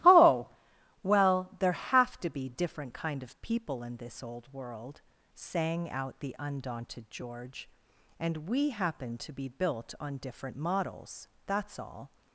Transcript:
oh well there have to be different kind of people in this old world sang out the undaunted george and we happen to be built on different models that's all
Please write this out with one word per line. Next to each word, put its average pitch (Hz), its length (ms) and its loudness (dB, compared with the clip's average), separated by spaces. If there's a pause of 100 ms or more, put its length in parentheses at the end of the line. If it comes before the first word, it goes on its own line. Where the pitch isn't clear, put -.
oh 185 460 10 (540)
well 190 460 4 (100)
there 185 120 4
have - 480 2
to 175 100 -2
be 131 200 -6
different 139 440 -6
kind 143 300 -4
of - 180 -18
people 170 420 -4
in 120 140 -8
this 117 260 -12
old 120 300 -10
world 123 480 -10 (320)
sang 165 560 -2
out 135 300 -6
the 139 200 -8
undaunted 127 720 -8
george 123 600 -12 (480)
and 160 300 -4
we 277 220 0
happen 160 480 -6
to - 140 -12
be 135 160 -8
built 127 520 -4
on 143 180 -6
different 131 380 -10
models 151 720 -6 (180)
that's 202 320 -4
all 117 340 -12 (220)